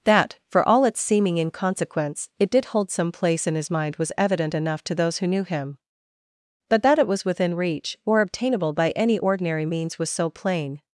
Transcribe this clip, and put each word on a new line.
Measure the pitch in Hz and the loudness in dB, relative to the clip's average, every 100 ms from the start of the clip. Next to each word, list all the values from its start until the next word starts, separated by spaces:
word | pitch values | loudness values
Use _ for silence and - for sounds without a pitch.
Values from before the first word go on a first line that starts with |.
That, | - 208 - - _ | 4 4 2 -6 _
for | 185 - | 2 4
all | 240 | 4
its | 262 - | 4 0
seeming | - 208 196 170 | 0 2 2 0
inconsequence, | 165 - 190 190 156 - 147 - - _ | -2 -2 -4 -2 -4 -2 -4 -6 -14 _
it | 202 | 2
did | 254 | 2
hold | - 220 196 | 2 -2 -2
some | - 170 | -2 -4
place | - 175 165 | 0 0 0
in | 170 | -2
his | 160 151 | -2 -2
mind | 165 151 147 | -4 -4 -4
was | 160 - | -4 0
evident | 196 180 156 | 0 0 -2
enough | 156 160 156 | -2 -2 -4
to | - | -6
those | 165 170 165 | -2 -2 0
who | 180 | -2
knew | 190 | -2
him; | 185 185 175 143 _ _ _ _ _ _ _ _ _ | -2 -6 -6 -12 _ _ _ _ _ _ _ _ _
but | 220 | 2
that | 262 302 | 4 4
it | 226 | 2
was | 196 | 0
within | 185 175 180 | -2 0 0
reach | 170 180 156 - - | 0 -2 -2 -6 -6
or | - 220 | 0 2
obtainable | 202 - 254 226 160 | 2 -2 -2 0 0
by | 151 165 | 0 0
any | - 226 214 | 2 0 2
ordinary | 190 190 175 160 | 0 0 -2 -2
means | 156 165 165 - | -2 -2 -4 -4
was | 165 | -6
so | - 165 | -2 -4
plain. | - 190 175 143 143 _ | -4 -4 -2 -4 -10 _